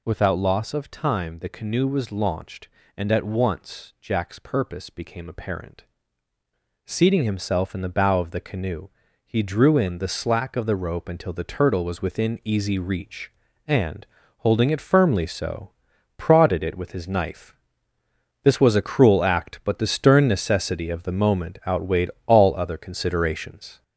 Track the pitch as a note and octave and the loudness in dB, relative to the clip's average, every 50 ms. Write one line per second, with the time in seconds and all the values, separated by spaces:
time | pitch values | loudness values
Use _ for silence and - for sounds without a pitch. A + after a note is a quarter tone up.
0 | _ A2+ A2 - G#2+ G2 F2+ F2+ G2 F#2+ F#2 G#2 A2+ - - D3 C#3 - - - | _ -4 0 2 2 2 2 2 0 0 0 0 -2 -4 -8 -8 -8 -10 -12 -4
1 | - D3+ A#2+ F#2+ E2+ E2 E2 E2 E2 - - - A2 G#2 A2 B2 C3+ C3+ C#3 C#3+ | -2 -2 -2 -2 -4 -6 -8 -10 -10 -12 -10 -8 -8 -4 -2 -2 -2 0 -2 -4
2 | A#2+ - G#2+ G2+ G#2+ F#2+ E2 F2 - - - - - _ _ _ _ _ _ - | -4 -4 -4 -2 -2 -2 -2 -4 -10 -16 -20 -20 -20 _ _ _ _ _ _ -8
3 | G2+ G#2 A2 A2+ - G#2 A2 A2+ B2 A2+ F2 - _ - - - - - _ _ | -2 0 0 0 0 -2 0 0 2 0 0 -4 _ -18 -20 -20 -20 -20 _ _
4 | - - G2+ F2+ F2 _ - - _ - - C#3 B2+ _ - D#2 - - _ - | -6 -4 -4 -4 -4 _ -14 -20 _ -6 -4 -4 -4 _ -8 -14 -14 -14 _ -14
5 | E2+ - - F2 E2+ E2+ - - - G2+ F2 - - - - - _ _ _ _ | -14 -12 -12 -14 -14 -14 -14 -12 -8 -8 -8 -8 -10 -16 -20 -20 _ _ _ _
6 | _ _ _ _ _ _ _ _ _ _ _ _ _ _ _ _ _ - - - | _ _ _ _ _ _ _ _ _ _ _ _ _ _ _ _ _ -12 0 2
7 | E3+ F#3+ G3 F3+ B2+ A2 G2 F#2 - - F#2+ F2+ F#2 - - G2 F#2 F#2 F2+ G2+ | 4 4 4 2 0 0 -2 -4 -4 -2 -2 -2 -2 -2 -4 -6 -6 -2 0 2
8 | G2 G2 F#2+ F#2 F2 E2 D#2+ F2+ _ - - F#2 F#2 F#2+ F2 D#2 F2 - _ _ | 2 4 4 2 0 -2 -6 -10 _ -8 -8 -6 -6 -6 -6 -8 -10 -16 _ _
9 | _ _ _ _ _ _ - A2+ G#2+ F#2+ G2 G#2+ A#2+ D#3 D#3 C#3 G2+ F2+ F2 F2 | _ _ _ _ _ _ -4 -4 -4 -2 2 4 4 6 6 4 0 0 -2 -4
10 | F#2+ F#2 - - - A#2 A#2 A2+ C3 B2+ - B2+ A2 A2 G#2 F#2 F#2 E2+ E2+ E2+ | -6 -6 -6 -6 -2 -2 0 0 -2 -4 -6 -4 -2 -2 -2 -2 -2 -4 -4 -4
11 | _ - F2 F2+ - G2 F2 F2+ F2 - - - C#3+ C#3 A2+ F#2 E2+ F2 F2 - | _ -8 -10 -8 -8 -8 -8 -8 -8 -10 -2 0 2 2 2 0 -2 -4 -6 -4
12 | - A2+ - - A2 A2+ A#2 - _ G#2+ G#2+ G#2 G2+ G2+ G2 F#2+ F2+ F#2 G2 F2 | -4 -4 -2 -2 -4 -4 -4 -6 _ -2 -2 -2 0 0 -2 -2 -2 -2 -4 -4
13 | D2 _ - - - - _ _ _ _ _ _ _ - D3+ A#2+ F2 D#2 - - | -6 _ -16 -16 -16 -18 _ _ _ _ _ _ _ -2 -2 -2 -2 -4 -8 -12
14 | - _ _ _ _ _ _ _ - A#2 A2+ G#2+ A#2+ C#3 D#3 D3 - - - F#3+ | -16 _ _ _ _ _ _ _ 0 0 2 2 2 0 0 -4 -2 2 4 4
15 | F#3 E3+ A#2+ F#2 E2 D#2+ - - E2+ E2+ E2 - - - _ _ _ _ _ _ | 4 4 2 0 -2 -4 -6 -8 -8 -8 -8 -10 -12 -18 _ _ _ _ _ _
16 | _ _ _ - - - D#3+ D#3+ D#3+ A#2 F#2 D#2+ - E2 E2 F#2 F2+ - - F#2 | _ _ _ -8 4 4 6 6 6 4 2 -2 -4 -6 -6 -6 -10 -10 -10 -10
17 | E2 F2+ F#2+ F#2+ E2 E2 - - - - _ _ _ _ _ _ _ _ _ _ | -8 -4 -4 -4 -4 -4 -8 -16 -20 -20 _ _ _ _ _ _ _ _ _ _
18 | _ _ _ _ _ _ _ _ _ C#3 - - C#3 A#2+ G#2 G2+ - - - - | _ _ _ _ _ _ _ _ _ 2 4 6 4 4 4 4 0 -2 4 6
19 | C3+ A2+ G2 F2+ E2+ F#2+ F2+ E2+ - - - - _ G2+ G2+ - A2 G#2 - - | 8 8 8 6 4 2 0 0 -2 -6 -20 -8 _ -6 -4 -2 -4 -4 -4 2
20 | - C3+ C3+ C#3+ C#3+ B2+ G2 F2+ - - G#2+ F#2+ - - F#2+ E2 E2+ E2 E2+ F2 | 4 6 6 6 4 4 0 -2 0 0 0 0 0 -4 -6 -6 -4 -6 -6 -6
21 | - F#2 F2+ F#2+ G#2 G#2+ G2+ F#2 E2+ E2 F#2 - - F#2 F#2 F2 F2+ F#2 F#2+ F2 | -6 -6 -2 0 2 2 2 0 -2 -8 -12 -10 -6 -4 -4 -4 -2 0 0 0
22 | F2+ F2+ - _ _ - A#2 A2 G2 F#2+ - F#2 F2+ E2+ E2 - - - F2 - | 0 -2 -6 _ _ 4 6 8 8 6 4 0 -6 -6 -6 -10 -10 -12 -10 -4
23 | - F2+ E2+ E2+ E2+ D#2+ D#2 - - - - - - - - _ _ _ _ | -4 -2 0 0 0 0 -2 -6 -10 -16 -16 -20 -20 -20 -20 _ _ _ _